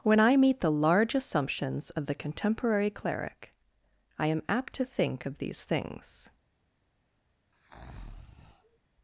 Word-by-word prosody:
When 215 0 +6
I 230 +5 +7
meet 265 -1 +5
the 160 - +3
large 165 +9 +4
assumptions 145 - -2
of 155 -3 -5
the 145 - -2
contemporary 210 - 0
cleric, 210 - -7 0.6
I 155 - 0
am 155 0 0
apt 245 +6 -1
to 260 - 0
think 255 - -3
of - - -9
these - - -5
things. - - -5
205 Hz, 120 wpm, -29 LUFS, 155-240 Hz, 0.6 s, I